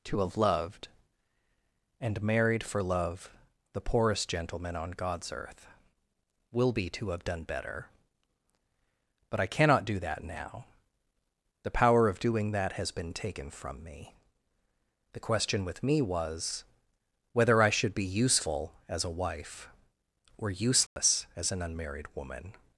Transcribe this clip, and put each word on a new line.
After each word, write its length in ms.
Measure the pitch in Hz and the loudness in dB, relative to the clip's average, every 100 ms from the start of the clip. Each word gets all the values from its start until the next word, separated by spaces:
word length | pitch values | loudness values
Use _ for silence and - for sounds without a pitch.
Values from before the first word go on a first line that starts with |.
To 160 | - 113 | -2 0
have 140 | 92 | 0
loved, 520 | 107 107 82 85 - - _ _ _ _ _ _ _ _ _ _ _ | 4 4 4 -2 -10 -20 _ _ _ _ _ _ _ _ _ _ _
and 220 | 117 101 | -6 -2
married 400 | 104 113 113 113 | 2 4 4 2
for 180 | - 104 | -2 -2
love 480 | 90 90 87 85 - - _ _ _ | 0 0 0 -4 -14 -20 _ _ _
the 80 | - | -6
poorest 460 | - 120 113 101 - | 0 2 2 0 -2
gentleman 480 | 87 82 85 87 | -4 -6 -6 -6
on 160 | 82 85 | -6 -8
God's 400 | 90 90 87 - | -6 -6 -6 -8
earth 360 | - - - - - _ _ _ _ _ _ _ | -10 -12 -16 -20 -20 _ _ _ _ _ _ _
will 200 | 120 127 | 2 2
be 180 | 113 90 | 2 -4
to 220 | - 104 | -4 -4
have 120 | 85 | -4
done 200 | - 85 | -4 -6
better. 440 | 78 73 - - - _ _ _ _ _ _ _ _ _ _ _ _ _ _ | -6 -6 -6 -10 -12 _ _ _ _ _ _ _ _ _ _ _ _ _ _
But 100 | 107 | -2
I 60 | |
cannot 400 | 95 - 151 131 | -2 4 6 6
do 140 | 104 101 | 2 -4
that 240 | 85 76 | -4 -6
now. 420 | 85 82 73 - - _ _ _ _ _ _ _ _ _ | -8 -10 -10 -12 -16 _ _ _ _ _ _ _ _ _
The 80 | 104 | -4
power 380 | - 120 117 110 | 4 6 8 4
of 100 | - | 2
doing 320 | 120 113 104 | 0 0 0
that 220 | 104 95 | 0 -2
has 180 | - 92 | -4 -6
been 220 | - 85 | -6 -8
taken 380 | 85 101 - 69 | -6 -8 -8 -12
from 320 | - - 69 | -12 -12 -12
me. 320 | 82 73 - _ _ _ _ _ _ _ _ _ _ | -14 -16 -18 _ _ _ _ _ _ _ _ _ _
The 60 | - | -12
question 440 | - 107 - 110 | 0 0 2 0
with 180 | 90 - | -2 -4
me 180 | 127 151 | 2 2
was, 640 | 110 87 80 82 - - - _ _ _ _ _ _ | 2 0 -2 -4 -6 -8 -12 _ _ _ _ _ _
whether 300 | 120 117 113 | 4 6 8
I 80 | 107 | 6
should 240 | - 110 | 4 0
be 120 | 104 | 0
useful 680 | 95 95 127 - - 73 80 - - | -2 2 4 4 2 -4 -6 -12 -8
as 160 | 85 | -4
a 40 | 90 | -4
wife, 600 | 85 87 76 - - - - _ _ _ _ _ | -2 -4 -6 -12 -16 -18 -20 _ _ _ _ _
or 140 | - 107 | -6 -6
useless 800 | 90 113 123 - - - - - | 0 2 4 2 2 2 2 -2
as 160 | - - | -6 -4
an 100 | 95 | -2
unmarried 460 | 85 80 78 73 - | -4 -4 -6 -8 -10
woman? 380 | - 67 65 92 - _ | -10 -10 -10 -12 -20 _